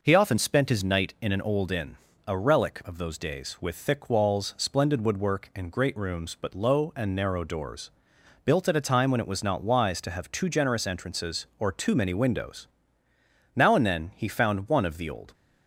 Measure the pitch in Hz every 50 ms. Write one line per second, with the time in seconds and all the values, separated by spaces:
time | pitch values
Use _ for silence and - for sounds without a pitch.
0 | _ 147 156 190 208 - 123 104 - - - 147 139 - 127 101 98 95 95 95
1 | 95 - - _ - 104 98 98 - 107 104 101 95 87 95 87 76 65 62 -
2 | _ _ _ _ _ - 98 95 98 135 156 139 101 80 - - - - 87 82
3 | 90 82 78 - - 80 71 69 67 - - - - 87 85 - - - 143 139
4 | - - 120 107 107 104 101 101 98 - - - - - - 139 143 147 147 123
5 | 104 113 104 95 101 101 98 95 - - _ 98 92 87 - 120 131 139 - 107
6 | 101 92 90 85 82 80 - _ - 71 - 90 104 123 139 147 151 165 - -
7 | 110 98 95 95 98 98 92 87 85 76 85 78 71 62 57 - - - _ _
8 | _ _ _ _ _ - - _ _ 127 147 185 180 - 160 151 135 - 131 123
9 | 131 135 131 117 101 - 98 - 107 101 92 73 78 104 123 127 117 98 87 -
10 | - 104 90 90 - - - - 190 180 - 156 143 131 120 107 - 98 92 87
11 | - 90 - - 87 85 80 - - _ _ _ 110 98 92 - - - 220 135
12 | 98 90 90 98 131 131 104 71 55 - - - - _ _ _ _ _ _ _
13 | _ _ _ _ _ _ _ _ _ _ _ 123 139 202 233 185 120 98 87 82
14 | 80 95 - - 117 101 - - 120 107 104 98 98 - 156 139 98 85 78 82
15 | 85 78 64 53 50 - - _ _ _ _ _ _